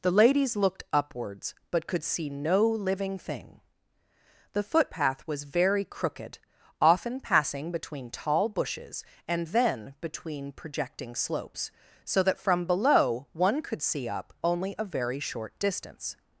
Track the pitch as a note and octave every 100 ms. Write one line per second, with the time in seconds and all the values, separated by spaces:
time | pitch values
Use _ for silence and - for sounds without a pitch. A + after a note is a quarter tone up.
0 | F#3 F#3+ A#3 C#4 C4+ G#3 G3 - - D3
1 | C#3+ B2 A2 G2+ - - _ E3+ - F3
2 | - - D3+ C#3+ D3 F#3+ A3+ A3 F#3+ F#3+
3 | G3 F#3+ - C3 F2 - _ _ _ _
4 | _ _ _ _ _ G#3 G3+ D#4+ - F3
5 | C#3 C3+ - D3 D3 F3 F#3 G3+ G3 -
6 | D#3+ - A2 - _ _ _ _ D#3 F3
7 | A#3 B3+ - E3+ D3 C#3 F#3 E3 - C#3+
8 | B2 - - D#3 A3 G3+ D3+ - C#2 -
9 | - - - E3+ E3 G#3 B3 B2 G#2+ -
10 | D#3+ - E3 D3 C#3 C#3 D#3 D3 C3 -
11 | A#2+ A#2+ - D3+ - - - _ - _
12 | - G3 F#3 - - F3+ E3+ F3+ B3 B3+
13 | C3+ A#2+ C#3 D#3+ F#3 C4+ - F3 - D3
14 | A#2 G2+ - - E3+ F3 F#3+ G#3+ G#3 C3+
15 | B2 C#3 - A#2 A2 _ G3+ - - -
16 | - - _ _